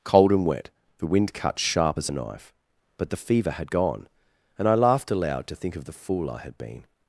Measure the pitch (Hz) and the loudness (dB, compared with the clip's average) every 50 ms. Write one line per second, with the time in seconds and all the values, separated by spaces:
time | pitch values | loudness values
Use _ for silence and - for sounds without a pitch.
0 | _ - - 98 95 98 101 98 90 82 71 - - - _ _ _ _ _ _ | _ 6 6 8 8 8 4 2 2 0 -2 -2 -8 -16 _ _ _ _ _ _
1 | 85 78 87 101 104 98 - - - 78 - - - - - 90 82 78 73 78 | -4 0 2 2 2 0 -4 -4 -4 -4 -4 -2 -4 -2 0 2 2 2 0 -2
2 | 73 - 71 67 60 53 50 - - - _ _ _ _ _ _ _ _ _ - | -6 -6 -6 -6 -8 -8 -12 -16 -18 -20 _ _ _ _ _ _ _ _ _ -8
3 | 90 - - - - - 117 117 101 82 73 - 80 69 - 87 92 85 58 50 | -6 -6 -6 -10 -2 0 0 2 2 0 -4 -6 -8 -2 0 0 0 0 -2 -6
4 | 50 _ _ _ _ _ _ _ _ _ _ - 98 107 110 113 120 123 127 139 | -12 _ _ _ _ _ _ _ _ _ _ -2 2 2 4 6 6 4 4 2
5 | - - 107 95 85 76 69 65 64 - 78 - - 90 - 78 65 - - - | 0 -2 -2 -2 0 -2 -2 -4 -6 -10 -12 -8 -8 -6 -6 -6 -12 -12 -16 -14
6 | - - 95 90 82 67 58 58 - 65 64 _ 58 55 58 62 - _ _ _ | -4 -4 -2 -2 -2 -4 -6 -10 -12 -14 -14 _ -14 -14 -14 -16 -18 _ _ _
7 | _ | _